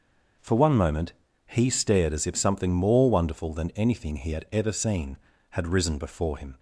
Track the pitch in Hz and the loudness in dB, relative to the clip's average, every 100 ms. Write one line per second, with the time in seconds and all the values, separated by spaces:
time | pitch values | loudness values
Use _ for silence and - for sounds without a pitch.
0 | _ _ _ _ - 117 156 127 85 76 | _ _ _ _ -2 2 4 4 4 2
1 | 87 _ _ _ _ - 127 - - 98 | -4 _ _ _ _ 0 0 0 2 2
2 | 80 76 90 85 101 98 92 90 95 120 | 2 -2 -4 -2 -2 0 0 0 2 4
3 | 131 98 82 78 82 78 85 - 113 113 | 4 4 0 -2 -6 -4 -6 -2 -2 0
4 | 76 73 78 78 - 107 107 98 113 95 | -6 -6 -6 -6 -4 -2 -2 -2 -2 -2
5 | 71 67 _ _ _ - 85 95 80 73 | -4 -10 _ _ _ -6 0 0 0 -2
6 | - - 82 69 71 64 | -6 -4 -4 -4 -10 -14